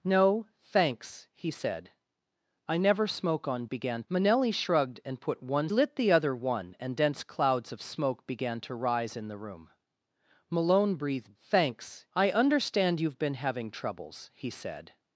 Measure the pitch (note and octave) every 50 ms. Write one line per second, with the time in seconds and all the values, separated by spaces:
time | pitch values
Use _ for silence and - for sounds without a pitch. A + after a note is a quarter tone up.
0 | _ F#3 F#3+ F#3+ F#3+ G3 G3+ A3+ A3 _ _ _ _ _ - G3+ F3 D3 A#2+ -
1 | - - - - - _ _ _ - E3 - - - A#2 F2+ E2 F2+ - _ _
2 | _ _ _ _ _ _ _ _ _ _ _ _ _ - D#3+ E3+ F#3+ G3+ G#3 G3+
3 | G#3+ G#3 - - - F3 D#3+ D3+ - C#3+ B2+ B2 A#2+ A2+ C3+ A#2 - B2+ A#2 A#2
4 | A2 _ F3+ F3+ F#3+ G3+ A3+ C4 C4 A#3 G3 - - - F3 D#3 C#3 B2+ A#2+ -
5 | _ C3 C3 - - - C3 - C3 B2+ C#3 C#3+ D3+ D#3+ G3+ A#3 D4 - _ -
6 | A#3+ G#3 F3 D#3+ D3 C#3+ C3 A#2+ A#2+ C3 B2 G#2+ F#2 F2+ F2+ - B2+ C3 B2+ C3
7 | D3+ D3 C#3+ - - - - - D3 C3+ C3 B2 A2+ - B2 G#2 - - - -
8 | D3+ C3+ B2+ - _ - C3 A2 C3 A#2+ A#2 A#2 - - C3 A2+ B2 B2 A#2+ A#2
9 | A#2 A2 - A#2+ A2 G#2+ G#2 G2+ G#2+ G#2+ F#2+ E2 D#2+ - _ _ _ _ _ _
10 | _ _ _ _ _ _ _ _ _ _ E3+ E3+ E3 E3+ F#3 G3 G#3 G#3 F#3+ C#3
11 | D3 C#3+ C#3 B2+ - - - _ _ _ - F#3+ E3 C3+ A2 - - - - -
12 | - _ _ F3+ G3 G3+ - G#3+ B3+ C#4+ D4 C#4+ - - - G#3 F#3+ F3+ F3 D#3
13 | D#3+ D#3 C3 _ D#3 C#3+ C#3+ B2 C#3 C#3 A#2+ B2 A2+ G#2+ - - - A2 F#2+ E2+
14 | E2+ D#2 - - - - _ _ - B2 - - - G2 D#2+ D2 D2+ - _ _
15 | _ _ _